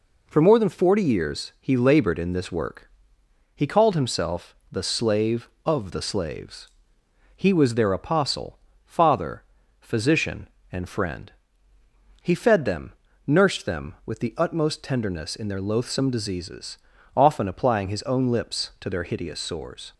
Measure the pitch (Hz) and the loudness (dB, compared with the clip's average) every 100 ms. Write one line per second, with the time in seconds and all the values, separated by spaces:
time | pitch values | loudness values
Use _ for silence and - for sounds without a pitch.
0 | _ _ _ 156 175 226 208 - 180 208 | _ _ _ 4 6 6 4 2 2 4
1 | 170 101 76 71 - _ - 127 127 151 | 2 2 0 -6 -12 _ -2 2 6 4
2 | 92 82 85 90 90 87 64 - _ _ | 4 -2 -2 -4 -4 -6 -6 -10 _ _
3 | _ _ _ _ _ _ 143 208 220 170 | _ _ _ _ _ _ 0 4 4 2
4 | 123 - 85 87 - _ _ 98 - - | -2 -2 -4 -4 -8 _ _ -8 -4 -2
5 | 113 104 110 117 - _ - 147 95 - | 0 2 0 -2 -8 _ -2 -2 -4 -8
6 | - 104 82 60 50 - - _ _ _ | -4 -4 -4 -8 -14 -18 -20 _ _ _
7 | _ _ _ _ 190 180 135 113 104 95 | _ _ _ _ 2 4 4 4 0 0
8 | - 160 135 - - _ _ _ _ - | -2 -2 0 -4 -8 _ _ _ _ 2
9 | 160 113 76 58 _ _ _ _ - 117 | 4 4 -2 -10 _ _ _ _ -4 0
10 | 120 160 - - 92 _ _ 92 90 - | 2 2 0 -8 -16 _ _ -10 -6 -4
11 | 90 60 - _ _ _ _ _ _ _ | -4 -4 -14 _ _ _ _ _ _ _
12 | _ _ - 175 240 208 113 82 67 _ | _ _ -2 2 4 4 2 -4 -8 _
13 | _ _ - 156 196 - - 82 71 - | _ _ 2 4 4 2 -6 -6 -8 -12
14 | - 113 120 - 170 165 151 - - 131 | -10 -6 -6 -2 -2 0 -2 -4 -4 -4
15 | 107 85 82 - 104 95 98 110 120 - | -2 -6 -8 -8 -8 -6 -2 -4 -2 -2
16 | 135 120 104 90 87 60 - - _ _ | -2 -2 -4 -8 -8 -14 -16 -18 _ _
17 | _ - 147 - 98 - 131 110 95 104 | _ 4 4 4 -6 0 0 2 -2 -6
18 | - 131 127 117 - - - _ 104 90 | -4 0 0 0 -2 -8 -8 _ -6 -6
19 | 85 104 82 73 - 82 64 - - | -6 -6 -8 -8 -8 -8 -10 -16 -20